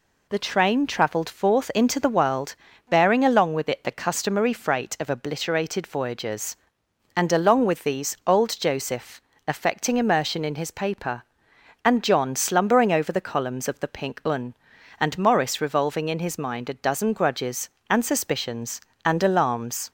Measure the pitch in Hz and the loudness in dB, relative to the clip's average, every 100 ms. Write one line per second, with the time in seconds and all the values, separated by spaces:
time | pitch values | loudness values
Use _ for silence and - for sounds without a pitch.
0 | _ _ _ 202 - 202 185 247 285 - | _ _ _ -6 -2 2 2 2 -2 0
1 | 160 165 160 - 196 233 - 208 240 277 | 0 0 -6 0 2 2 0 0 2 2
2 | 269 214 139 131 139 - - - _ 170 | 0 2 2 0 -6 -12 -20 -20 _ 4
3 | 180 247 269 226 170 156 156 - - - | 6 4 4 4 2 0 -2 -4 -6 -4
4 | - - 208 202 233 233 - 131 127 - | -4 -2 -2 0 0 -2 -2 -2 -4 -8
5 | 151 127 147 147 - 160 160 - 165 143 | -4 -4 -4 -6 -2 -2 -2 -6 -6 -6
6 | 127 120 117 107 - - _ _ _ _ | -4 -6 -6 -6 -8 -12 _ _ _ _
7 | _ - 175 170 180 254 220 170 151 135 | _ -4 0 2 4 4 2 0 -4 -4
8 | 143 - - 190 226 - 165 135 - 123 | -8 -6 2 2 2 -2 -2 -2 -4 -8
9 | - - _ _ - - 170 - - 247 | -10 -20 _ _ -8 -2 -4 -2 -2 0
10 | 233 165 151 165 151 147 165 - 196 196 | 2 0 0 -4 -4 -6 -10 -6 -6 -4
11 | 131 120 _ _ _ _ - _ 233 247 | -6 -8 _ _ _ _ -20 _ 2 2
12 | 208 170 131 131 - 180 202 247 226 160 | 4 2 2 -2 0 2 4 4 4 2
13 | 156 185 - 147 127 127 - - - - | 0 -4 -2 -4 -2 -4 -6 -6 -8 -8
14 | 139 - 156 139 123 - _ - - - | -10 -6 -4 -4 -6 -14 _ -20 -20 -2
15 | 151 185 202 226 127 - 151 147 143 160 | -2 2 2 2 0 -4 -2 0 0 -2
16 | 156 160 170 - 135 120 123 131 135 143 | -4 -4 -4 -4 -6 -6 -8 -2 -2 0
17 | 214 214 160 127 127 123 - _ _ 220 | -2 2 0 0 -6 -6 -10 _ _ 0
18 | 233 277 - 143 - 117 117 - _ _ | 2 -2 -2 -4 -4 -8 -8 -12 _ _
19 | 165 165 190 185 139 120 117 - - | 0 2 4 4 2 0 -6 -8 -8